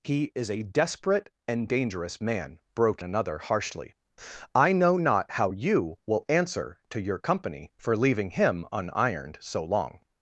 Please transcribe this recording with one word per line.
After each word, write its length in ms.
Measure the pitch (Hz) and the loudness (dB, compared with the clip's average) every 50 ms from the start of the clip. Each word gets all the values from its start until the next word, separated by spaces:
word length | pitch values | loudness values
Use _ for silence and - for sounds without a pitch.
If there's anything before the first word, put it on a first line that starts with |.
| _ | _
"He 280 | - 143 143 151 - _ | -2 0 0 0 -2 _
is 160 | 127 120 98 | -6 -4 -4
a 140 | 104 107 110 | -4 -4 -6
desperate 640 | 101 - 147 160 170 - - - 190 196 202 - - _ _ _ | 0 2 2 2 2 -2 -4 0 2 2 2 0 -6 _ _ _
and 200 | - 120 117 117 | -2 -2 -2 0
dangerous 520 | 107 123 131 131 113 92 90 85 85 - - | 0 0 0 0 0 -2 -4 -6 -6 -6 -4
man," 400 | 110 113 117 98 76 67 80 - _ _ _ | -2 -2 -2 -2 -4 -8 -12 -18 _ _ _
broke 300 | - 117 110 104 - | 4 4 4 4 0
another 380 | 90 90 92 110 110 87 78 76 | -6 -2 -2 -2 -2 -2 -6 -8
harshly. 560 | - - 110 107 - - - 80 67 - _ _ _ _ _ - - - - - - _ _ | -2 0 0 0 0 -4 -10 -10 -12 -14 _ _ _ _ _ -20 -18 -18 -16 -18 -20 _ _
"I 180 | 123 139 180 | 6 6 6
know 260 | 190 185 180 175 180 180 | 6 4 4 4 4 4
not 340 | 170 143 110 98 - - | 4 4 2 2 0 -2
how 200 | - - 107 95 | -2 0 0 0
you 460 | 95 98 120 185 220 175 92 80 82 _ _ | 0 -2 0 2 2 2 0 0 -8 _ _
will 200 | - 110 104 - - | 0 0 0 2 2
answer 500 | 151 170 180 175 - 98 71 65 92 _ _ _ | 0 0 0 -2 -4 -8 -8 -8 -12 _ _ _
to 100 | - 117 | -8 -6
your 180 | 95 101 95 87 | -4 -4 -4 -4
Company 540 | - - 180 190 - 98 78 71 80 - _ _ | 0 -2 -2 -2 -2 -8 -10 -10 -14 -18 _ _
for 180 | - 120 113 | -2 -2 0
leaving 360 | 107 123 135 123 104 101 92 | 2 4 2 2 2 -2 -4
him 340 | - 180 208 147 92 87 85 - | 0 2 2 2 2 -2 -6 -6
unironed 720 | - 104 90 87 - - 117 127 95 76 67 73 78 - | -6 -6 -6 -4 0 0 0 0 0 -4 -8 -12 -16 -16
so 220 | - - - 98 80 | -16 -8 -6 -6 -2
long." 360 | 82 98 104 78 60 - - _ _ _ _ | 0 -2 -2 -2 -4 -10 -18 _ _ _ _